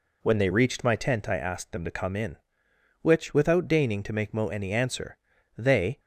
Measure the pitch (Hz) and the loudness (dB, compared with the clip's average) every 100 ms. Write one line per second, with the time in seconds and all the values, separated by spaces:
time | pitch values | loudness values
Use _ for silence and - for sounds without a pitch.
0 | _ _ - 110 98 98 123 - 123 110 | _ _ 0 2 4 4 2 2 0 0
1 | - 117 - 87 85 90 - 92 82 - | 0 -2 -2 -4 -4 -8 -8 -8 -8 -6
2 | 92 98 107 71 _ _ _ _ _ _ | -6 -4 -6 -8 _ _ _ _ _ _
3 | 160 165 - 147 156 175 151 160 131 101 | 2 2 4 0 2 0 2 0 2 -2
4 | 101 107 104 110 104 104 95 110 127 - | -4 -4 -2 -2 -4 -4 -4 -2 -2 -4
5 | - - _ _ _ - 120 127 90 139 | -10 -14 _ _ _ -2 2 2 2 -4